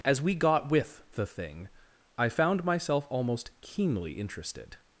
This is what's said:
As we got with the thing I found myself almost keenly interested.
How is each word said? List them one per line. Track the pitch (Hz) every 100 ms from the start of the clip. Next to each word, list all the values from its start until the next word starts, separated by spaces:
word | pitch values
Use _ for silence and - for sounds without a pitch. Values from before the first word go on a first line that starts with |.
As | 135 135
we | 160
got | 180 156 156 147
with | 151 - - -
the | - 101
thing | - 82 78 95 - - _ _ -
I | 120
found | - 160 196
myself | 175 170 - 143 143
almost | 127 123 120 - -
keenly | - - 190 104 82
interested. | 76 104 - 80 64 - - _ _